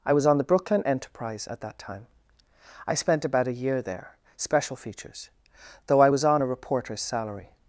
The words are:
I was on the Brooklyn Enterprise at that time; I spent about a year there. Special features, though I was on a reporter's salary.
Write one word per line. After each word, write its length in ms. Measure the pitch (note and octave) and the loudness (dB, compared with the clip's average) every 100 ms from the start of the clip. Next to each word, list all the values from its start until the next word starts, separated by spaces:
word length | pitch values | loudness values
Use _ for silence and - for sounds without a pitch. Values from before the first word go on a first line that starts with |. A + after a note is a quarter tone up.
I 100 | - | 2
was 120 | D3 | 4
on 140 | C#3+ D3 | 4 2
the 40 | |
Brooklyn 380 | C3+ F3+ F3+ G#3 | 2 0 2 0
Enterprise 640 | - C3 - - A#2 A2 - | 0 -4 -6 -12 -10 -10 -12
at 100 | A#2 | -12
that 180 | G#2+ - | -12 -14
time; 300 | - G2 A#2 _ _ _ _ _ - - - | -14 -14 -16 _ _ _ _ _ -20 -14 -6
I 80 | |
spent 300 | - - D#3 | -2 0 0
about 240 | D3+ B2+ B2+ | 2 0 0
a 40 | |
year 300 | B2 C3 C3 | -2 -2 -2
there. 340 | A#2 F2+ - _ _ - | -4 -10 -12 _ _ -12
Special 400 | - D3 - C3 | -2 -2 -2 -10
features, 520 | A2+ G2 - - - _ _ _ - - - | -12 -14 -18 -18 -20 _ _ _ -20 -20 2
though 120 | C#3 | 6
I 100 | C#3 | 6
was 160 | C#3+ | 6
on 200 | D3+ D3+ | 2 2
a 40 | |
reporter's 560 | C3 B2+ - C3 - G#2+ | 0 -4 -4 -4 -4 -10
salary. 520 | - A#2+ A2 G2+ - _ | -6 -6 -6 -10 -16 _